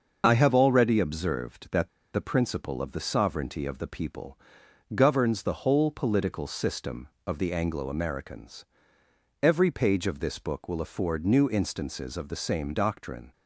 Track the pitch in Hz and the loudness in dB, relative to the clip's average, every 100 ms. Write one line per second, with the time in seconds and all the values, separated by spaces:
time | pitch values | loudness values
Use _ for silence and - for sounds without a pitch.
0 | _ _ 113 117 123 127 135 127 117 110 | _ _ 2 6 6 6 6 6 6 4
1 | 78 78 87 65 60 - - 90 85 _ | 2 -2 -2 -2 -6 -12 -2 0 0 _
2 | _ 104 - 131 120 87 - 64 67 82 | _ -6 0 0 0 -2 -6 -6 -4 -6
3 | - 127 101 78 65 - 69 67 82 - | -2 0 0 0 -4 -4 -6 -6 -8 -6
4 | 78 - 67 - _ - - _ _ 104 | -6 -6 -14 -16 _ -20 -20 _ _ 2
5 | 135 135 120 107 - - 131 143 151 151 | 4 4 0 0 -4 -2 0 2 2 0
6 | 123 104 92 - 71 - 110 - - 60 | 0 2 0 -4 -8 -4 -4 -4 -10 -10
7 | - _ - 73 87 85 85 78 67 76 | -14 _ -8 -4 -2 -2 -2 -4 -6 -4
8 | 85 67 - 58 55 - - _ _ _ | -4 -6 -10 -16 -16 -20 -20 _ _ _
9 | _ _ _ _ 151 160 180 - 113 98 | _ _ _ _ 2 4 2 2 2 2
10 | 95 71 76 - - 71 - 85 80 - | 0 -4 -6 -4 -6 -6 -6 -6 -6 -4
11 | 87 80 87 131 143 107 87 - 69 - | -2 0 2 4 4 0 -2 -4 -6 -6
12 | 65 85 73 78 - 87 71 71 101 - | -8 -8 -8 -8 -4 -2 -2 -2 -2 -4
13 | - 60 60 _ | -12 -12 -14 _